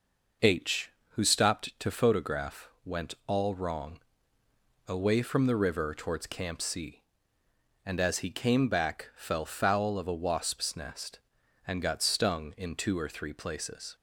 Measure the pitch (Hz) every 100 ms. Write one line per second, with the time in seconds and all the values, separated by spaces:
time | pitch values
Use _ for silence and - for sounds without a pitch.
0 | _ _ _ _ 110 90 - - - _
1 | _ - 101 - 104 107 - _ 107 -
2 | 117 101 78 73 71 - - _ 92 87
3 | 80 - - 101 101 92 90 80 71 82
4 | _ _ _ _ _ _ _ _ - 92
5 | 101 113 120 143 127 117 95 82 76 78
6 | - 80 - - 90 80 - 90 78 -
7 | _ _ _ _ _ _ _ _ - 90
8 | 90 - 92 - 120 123 131 90 80 -
9 | - - - 82 78 - 98 101 107 101
10 | 87 85 85 80 - - - 87 76 -
11 | - - _ _ _ _ - 92 82 78
12 | - - 110 82 76 - 90 76 - 92
13 | 76 - 76 73 87 78 - - - -